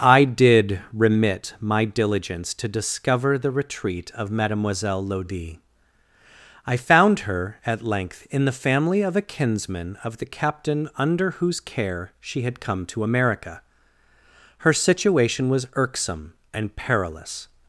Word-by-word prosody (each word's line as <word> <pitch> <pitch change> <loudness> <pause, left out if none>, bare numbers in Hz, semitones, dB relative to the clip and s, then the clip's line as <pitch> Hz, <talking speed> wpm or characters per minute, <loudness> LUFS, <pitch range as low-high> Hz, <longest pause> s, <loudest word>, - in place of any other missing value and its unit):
"I 130 +2 +10
did 115 -6 +5
remit 110 -3 +2
my 110 0 +1
diligence 100 -6 -2
to 120 - -5
discover 125 +5 0
the 140 +1 -2
retreat 135 -10 -5
of 110 -3 -6
Mademoiselle 105 -3 -2
Lodi. 90 -4 -7 1.1
I 125 - 0
found 170 +11 +7
her, 95 +1 -5
at 115 -1 -2
length, 100 -5 -5
in 140 0 +1
the 135 - +2
family 140 +9 +1
of 190 -1 -2
a 205 - +3
kinsman 100 - -4
of 115 -1 -7
the - - -8
captain 150 0 -3
under 175 +7 +1
whose 175 0 -2
care 95 - -6
she 135 - -5
had 125 0 -5
come 95 -4 -4
to 110 +5 -5
America. 120 -1 0 1.0
Her 160 - +5
situation 160 - +3
was 130 -1 0
irksome 95 - -2 0.2
and 105 -1 -6
perilous. 85 -9 -3
115 Hz, 135 wpm, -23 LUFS, 100-135 Hz, 1.1 s, I